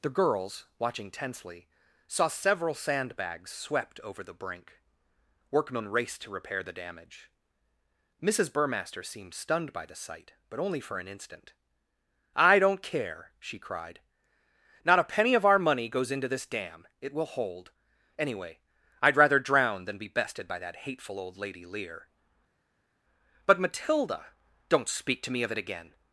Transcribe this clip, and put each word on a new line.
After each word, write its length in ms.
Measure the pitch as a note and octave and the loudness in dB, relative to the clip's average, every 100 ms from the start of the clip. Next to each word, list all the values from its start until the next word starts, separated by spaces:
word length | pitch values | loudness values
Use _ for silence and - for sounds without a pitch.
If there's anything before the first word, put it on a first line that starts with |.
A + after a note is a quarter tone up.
The 80 | D3+ | 0
girls, 560 | C3 F3 G#2 F#2+ - - _ | 4 4 2 -2 -12 -18 _
watching 320 | A#2 - G2+ | -4 -2 -12
tensely, 560 | - C3+ A#2+ F2+ F2 _ _ _ _ _ | -8 -8 -8 -14 -16 _ _ _ _ _
saw 200 | - E3 | 0 0
several 460 | - G3 G3 E3 | 2 0 2 0
sandbags 760 | C#3+ - C#3 B2+ - F2+ E2+ F#2 | -2 -2 -2 -2 -6 -6 -8 -14
swept 480 | - - C#3+ - - | -14 -2 -2 -2 -12
over 240 | G#2+ G2 | -12 -10
the 100 | F#2+ | -12
brink. 480 | E2+ F#2+ F2+ - _ _ _ _ _ _ _ _ | -10 -10 -10 -14 _ _ _ _ _ _ _ _
Workmen 380 | D3 D3+ B2 G#2 | 0 0 -6 0
raced 320 | A2+ A#2 - | -2 -2 -10
to 80 | A2 | -10
repair 320 | F#2+ - F#2+ | -10 -6 -6
the 100 | F2+ | -6
damage. 580 | F2+ F2 E2+ E2 - - _ _ _ _ _ _ _ _ _ | -10 -12 -14 -18 -20 -20 _ _ _ _ _ _ _ _ _
Missus 300 | F3 G#3+ - | 0 2 0
Burmaster 560 | D3 C#3+ A2 F2+ - | 2 0 0 -4 -10
seemed 280 | F2+ - F#2+ | -12 -14 -14
stunned 380 | - - E3 D#3+ | -14 -2 -2 -2
by 140 | F2 | -8
the 100 | D#2+ | -10
sight, 380 | D#2 - D#2+ - _ _ | -14 -12 -14 -16 _ _
but 100 | A2+ | -6
only 200 | G3 D#3+ | -4 -4
for 180 | - F#2+ | -6 -8
an 100 | F2+ | -8
instant. 460 | G2 - - - _ _ _ _ _ _ _ _ | -12 -14 -18 -20 _ _ _ _ _ _ _ _
"I 220 | - E3+ G3+ | 4 6 8
don't 240 | F#3+ F#3+ | 6 2
care!" 520 | - D3+ G2 D#2+ - _ | -4 -4 -4 -8 -16 _
she 200 | - G#2 | -14 -14
cried. 420 | - F2+ E2 E2+ _ _ _ _ _ _ _ _ | -8 -8 -8 -16 _ _ _ _ _ _ _ _
"Not 160 | - F3+ | 6 6
a 40 | |
penny 320 | E3 - A#3 | 6 2 6
of 100 | A#3+ | 6
our 140 | G3+ G3 | 8 8
money 280 | E3 C3 A#2 | 6 2 0
goes 240 | B2+ B2 | -2 0
into 160 | C#3 B2+ | -2 -2
this 200 | C3 - | -4 -4
dam! 400 | A#2 F2+ E2 - _ | -6 -6 -14 -20 _
It 140 | C3+ | -8
will 120 | C#3+ D#3+ | -4 -4
hold. 440 | - G#2 F2+ F2+ _ _ _ _ - | -4 -4 -6 -16 _ _ _ _ -6
Anyway, 420 | - G#2 E2+ - _ _ _ _ | -4 -4 -8 -14 _ _ _ _
I'd 140 | C#3 C#3+ | 4 8
rather 220 | D3 C#3 | 8 8
drown 460 | C3 C#3 B2 G2 | 6 4 4 0
than 140 | F#2 G2+ | -8 -10
be 80 | G#2 | -4
bested 400 | A#2+ - - F#2 | -2 -2 -6 -8
by 100 | F2+ | -6
that 280 | F2 - C#3+ | -8 -10 -10
hateful 320 | B2+ - G2 | -10 -10 -8
old 180 | F#2 F#2+ | -8 -8
lady 280 | G2+ F2 | -8 -8
Lear!" 420 | F2 G#2 F2 E2+ - _ _ _ _ _ _ _ _ _ _ _ _ _ | -10 -8 -8 -12 -18 _ _ _ _ _ _ _ _ _ _ _ _ _
"But 160 | - F#3 | 4 4
Matilda" 680 | F3+ - - D#4 C4 D#2 - _ _ _ _ | 4 -4 0 0 0 -6 -10 _ _ _ _
"Don't 200 | D#3 A2+ | 2 2
speak 340 | - - B2+ | -6 -4 -4
to 80 | - | -2
me 120 | B2 | -4
of 100 | A2+ | -2
it 40 | A2 | -4
again! 380 | G#2 F2 E2 _ _ | -6 -10 -12 _ _